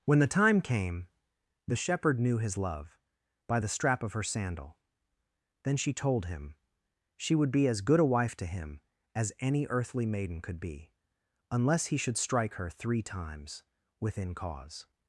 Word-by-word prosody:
When 145 +1 +7
the 145 - +7
time 205 - +6
came 90 - -2 0.6
the 120 - +1
shepherd 160 -1 +2
knew 120 0 +3
his 110 -4 -2
love 80 -4 -5 0.5
by 120 0 +2
the 105 -2 -1
strap 130 +4 +2
of 110 -4 -5
her 110 -2 -3
sandal. 85 -8 -5 0.9
Then 135 +1 +1
she 140 +1 0
told 130 -7 0
him 75 -3 -10 0.6
she 160 - +2
would 150 -4 +3
be 140 -1 +5
as 110 -5 0
good 155 +11 +6
a 165 - +7
wife 120 -3 +2
to 95 - -6
him 80 -5 -9 0.3
as 110 -2 -1
any 140 +3 +1
earthly 125 -1 -1
maiden 100 -6 -4
could 90 -2 -9
be 80 -3 -11 0.6
unless 140 +7 +3
he 150 - 0
should 125 -3 -1
strike 115 -1 +1
her 90 -4 -6
three 115 +6 -2
times 75 -7 -10 0.4
within 100 -4 -4
cause. 80 -4 -10
110 Hz, 170 wpm, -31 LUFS, 90-130 Hz, 0.9 s, When